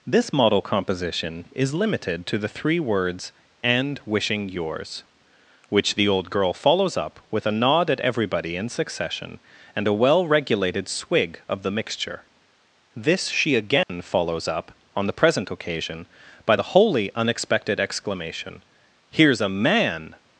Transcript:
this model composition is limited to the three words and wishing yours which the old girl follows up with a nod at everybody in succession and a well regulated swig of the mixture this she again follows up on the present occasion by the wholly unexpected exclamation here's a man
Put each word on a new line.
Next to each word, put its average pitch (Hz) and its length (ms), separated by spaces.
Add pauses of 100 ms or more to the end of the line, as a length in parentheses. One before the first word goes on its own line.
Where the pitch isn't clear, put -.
this 208 280
model 110 280
composition 87 880
is 135 240
limited 123 500
to 110 140
the 104 80
three 160 320
words 92 540 (280)
and 127 420
wishing 104 460
yours 80 540 (680)
which - 240
the 104 140
old 95 240
girl 95 220
follows 180 440
up 78 220 (100)
with 107 160
a 107 60
nod 135 360
at 135 120
everybody 87 560
in 98 120
succession 87 720 (360)
and 104 100
a 104 80
well 139 320
regulated 104 600
swig 98 600
of 98 140
the 98 80
mixture - 540 (720)
this 135 320
she - 300
again 107 440
follows 85 460
up 85 240 (240)
on 101 120
the 101 120
present 151 320
occasion 82 560 (380)
by 110 100
the 98 220
wholly 175 400
unexpected 113 680
exclamation 92 840 (440)
here's 139 320
a 104 80
man 98 680 (240)